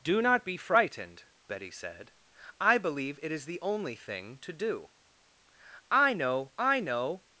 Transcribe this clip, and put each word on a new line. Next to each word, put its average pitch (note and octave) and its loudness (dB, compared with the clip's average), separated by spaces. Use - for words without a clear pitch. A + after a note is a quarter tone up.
"Do G3 2
not B3 4
be F#3 -6
frightened," B2+ 0
Betty G2 -8
said. F2 -12
"I A3 6
believe C#3+ -2
it D#3 -4
is D3+ -6
the - -8
only F#3+ -2
thing G#2+ -10
to - -12
do." D#3+ -6
"I C4+ 6
know! C3+ 0
I C4 2
know!" C#3+ -2